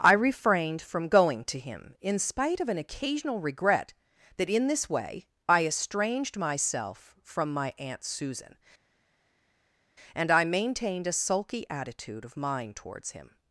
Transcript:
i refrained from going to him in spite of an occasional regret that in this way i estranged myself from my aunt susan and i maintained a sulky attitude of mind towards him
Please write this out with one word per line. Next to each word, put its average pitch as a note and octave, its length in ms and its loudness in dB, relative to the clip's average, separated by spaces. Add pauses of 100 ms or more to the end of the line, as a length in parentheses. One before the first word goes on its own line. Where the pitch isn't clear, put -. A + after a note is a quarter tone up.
i F3 100 10
refrained G3+ 680 2
from E3 280 -4
going D#3 340 6
to - 160 -6
him A#2+ 420 -12
in G3+ 160 0
spite C#4+ 420 -2
of D4 100 -2
an F#3 100 0
occasional C#4 600 -4
regret D#3 540 0 (440)
that F3+ 120 0
in A3+ 160 2
this C#4+ 240 -2
way C#3 380 -4 (200)
i E3+ 200 4
estranged A3 720 -2
myself C#3+ 840 -4
from D3+ 320 -4
my C#3 240 -4
aunt C3 260 -10
susan - 540 -8 (1600)
and E3 160 2
i E3 120 6
maintained F#3 600 -2
a F3+ 60 -2
sulky G3+ 580 -2
attitude B2 540 -8
of A#2+ 120 -16
mind C3+ 380 -4
towards - 380 -12
him C#2+ 240 -18 (140)